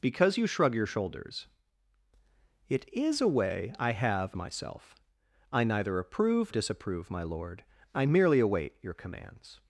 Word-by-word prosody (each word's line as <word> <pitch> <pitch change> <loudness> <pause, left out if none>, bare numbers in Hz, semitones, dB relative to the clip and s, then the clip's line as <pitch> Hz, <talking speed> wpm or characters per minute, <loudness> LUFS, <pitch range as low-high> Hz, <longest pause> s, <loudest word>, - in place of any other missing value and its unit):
"Because 180 +10 +3
you 230 -2 +3
shrug 135 - +3
your 110 -1 +1
shoulders." 100 -4 -6 1.2
"It 135 - -2
is 295 +3 0
a 245 - +5
way 95 - 0
I 120 0 +1
have 100 -6 -1
myself. - - -9 0.6
I 120 - +3
neither 105 -4 0
approve 220 - +1
disapprove, 95 -5 -4
my 90 -2 -6
lord; 85 +4 -8 0.3
I 135 0 +2
merely 160 -3 +6
await 100 -10 0
your - - -9
commands." - - -15
115 Hz, 140 wpm, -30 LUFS, -, 1.2 s, merely